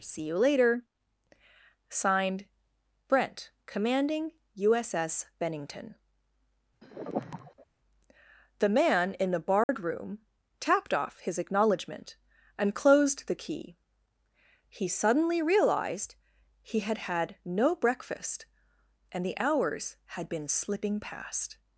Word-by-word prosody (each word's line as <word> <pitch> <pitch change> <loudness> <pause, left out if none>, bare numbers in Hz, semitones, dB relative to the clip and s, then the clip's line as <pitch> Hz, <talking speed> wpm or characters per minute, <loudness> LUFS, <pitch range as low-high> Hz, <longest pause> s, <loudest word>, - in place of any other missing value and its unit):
See 105 +9 -8
you 160 +3 -4
later. 245 -3 +5 1.1
Signed, 190 0 +1 0.6
Brent, 265 -1 +1
commanding 280 +9 0 0.2
U 210 +4 +4
S 235 -1 -3
S 165 -2 -2
Bennington." 165 +6 -7 2.6
The 210 - +4
man 205 - +4
in 190 -1 -1
the 175 - +1
barred 210 - +2
room 195 +4 -6 0.4
tapped 380 +5 +2
off - - -1
his 190 -4 -4
acknowledgement 205 - 0 0.4
and 205 0 0
closed 280 0 +6
the - - -1
key. - - -9 0.9
He 190 -4 -5
suddenly 310 - +3
realized 355 +7 +2 0.5
he 220 - -2
had 220 +1 -3
had 175 +2 -3
no 225 - +2
breakfast, 255 - -2 0.7
and 180 0 -5
the - - -4
hours 295 +3 0
had 175 -2 -9
been 155 -4 -6
slipping 205 +4 -1
past. - - -6
210 Hz, 105 wpm, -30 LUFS, 185-275 Hz, 2.6 s, closed